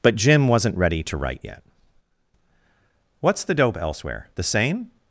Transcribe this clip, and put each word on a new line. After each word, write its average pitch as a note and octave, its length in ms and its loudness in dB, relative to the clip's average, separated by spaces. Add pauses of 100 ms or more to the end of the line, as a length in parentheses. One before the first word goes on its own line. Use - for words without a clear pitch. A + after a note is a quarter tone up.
But A#2 120 4
Jim C3+ 320 4
wasn't A2+ 300 2
ready E2 260 0
to - 140 -8
write C2 260 -6
yet. - 200 -18 (1600)
"What's F3+ 240 0
the F3+ 120 -2
dope C3 220 2
elsewhere? D2+ 580 -8
The F2 80 -6
same?" C#3+ 480 0 (180)